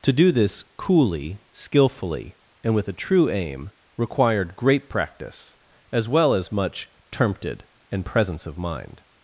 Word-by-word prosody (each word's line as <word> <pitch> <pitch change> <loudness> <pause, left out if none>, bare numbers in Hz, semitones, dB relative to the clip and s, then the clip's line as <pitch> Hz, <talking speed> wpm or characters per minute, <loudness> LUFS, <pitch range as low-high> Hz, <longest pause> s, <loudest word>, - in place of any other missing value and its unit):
To 135 - +4
do 170 +7 +7
this 105 -10 +1
coolly, 105 - +1
skillfully, 135 - 0 0.3
and 115 - +1
with 105 -2 0
a - - -5
true 170 - +3
aim, 80 -6 -5 0.3
required 110 -5 +1
great 135 +2 +2
practice - - -6 0.3
as 115 -1 0
well 155 +3 +5
as 95 +1 -2
much 100 -3 -3 0.2
termpted - - -2 0.3
and 95 -2 -4
presence 95 -6 -1
of 85 0 -11
mind. 85 -7 -8
105 Hz, 145 wpm, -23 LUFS, 90-135 Hz, 0.3 s, do